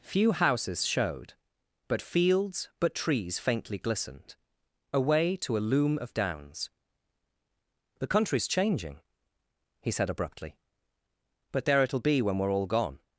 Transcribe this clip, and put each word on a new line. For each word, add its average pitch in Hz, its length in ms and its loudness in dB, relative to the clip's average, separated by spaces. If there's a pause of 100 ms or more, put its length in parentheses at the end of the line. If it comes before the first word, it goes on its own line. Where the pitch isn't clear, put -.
Few 214 320 2
houses 131 520 0
showed, 85 480 -2 (540)
but 113 140 -2
fields 185 680 0 (100)
but 170 140 2
trees 101 460 -2
faintly 113 380 -2
glistened, 95 580 -6 (560)
away 151 460 2
to 117 200 -2
a - 20 2
loom 143 400 2
of - 160 -10
downs. 76 560 -4 (1300)
"The 135 80 -4
country's 202 400 0
changing," 127 540 -2 (800)
he 117 100 -2
said 98 180 -2
abruptly, 82 460 -6 (960)
"but 135 140 -4
there 139 180 4
it'll 131 160 0
be 143 220 2
when 98 160 2
we're 98 140 0
all 98 140 2
gone. 92 340 -2 (180)